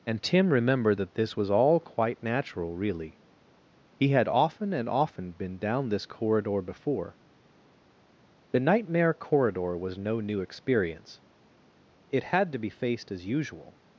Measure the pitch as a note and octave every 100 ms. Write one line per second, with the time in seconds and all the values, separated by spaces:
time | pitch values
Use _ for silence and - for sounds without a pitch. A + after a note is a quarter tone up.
0 | - A2+ - F3+ F#3+ C3 A#2 C3+ A2 G2+
1 | F#2+ - A2 - G2 G2+ C3+ E3 - -
2 | A2+ - A2+ B2 - G2 E2+ E2+ G#2 E2+
3 | D#2+ - _ _ _ _ _ _ _ _
4 | C#3 C#3 A2 A#2 D#3 - G3+ E3 A#2 A#2
5 | D3 - F2+ F2 F#2 F2+ G#2 B2+ C3+ G2+
6 | - - A2 A2 G#2 G2+ F2+ - - A#2+
7 | F2 - _ _ _ _ _ _ _ _
8 | _ _ _ _ _ B2+ C3+ A3 G3+ E3+
9 | E3 D#3+ - D3 B2 F#2 F2+ F2 F#2 F#2
10 | G2+ A2+ G#2 G#2 F2+ - - A#2+ E2+ D#2+
11 | - - _ _ _ _ _ _ _ _
12 | _ C3+ - F3+ G3 C3+ G#2+ - B2 A#2
13 | - F#2+ F2+ C#3+ C#3+ D#2 - - _